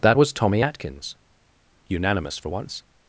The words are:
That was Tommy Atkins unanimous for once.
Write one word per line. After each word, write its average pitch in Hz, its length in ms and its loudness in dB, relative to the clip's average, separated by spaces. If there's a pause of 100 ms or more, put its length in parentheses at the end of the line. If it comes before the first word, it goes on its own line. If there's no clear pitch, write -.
That 113 160 6
was 143 180 4
Tommy 104 300 2
Atkins 92 560 -6 (720)
unanimous 90 480 -2
for - 120 -10
once. - 340 -10 (260)